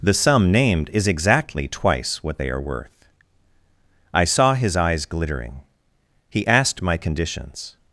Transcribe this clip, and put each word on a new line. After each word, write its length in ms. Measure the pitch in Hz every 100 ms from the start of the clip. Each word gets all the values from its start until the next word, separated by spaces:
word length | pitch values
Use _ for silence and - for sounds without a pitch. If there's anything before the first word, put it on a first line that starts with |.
The 100 | 95
sum 380 | 98 147 135 92
named 380 | 104 135 85 73
is 140 | 107 98
exactly 600 | 80 90 135 - 73 69
twice 560 | - 98 67 - -
what 160 | 78 76
they 120 | 67
are 120 | 64
worth.'... 440 | 71 60 - _ _ _ _ _ _ _ _ _ _ _ _
I 120 | 87
saw 280 | 87 - 135
his 240 | 131 113 87
eyes 280 | 85 82
glittering. 560 | 76 82 80 69 58 65 - _ _ _ _ _ _
He 180 | 113 101
asked 340 | 120 135 -
my 160 | 90 82
conditions. 760 | 85 78 82 - 67 - - _ _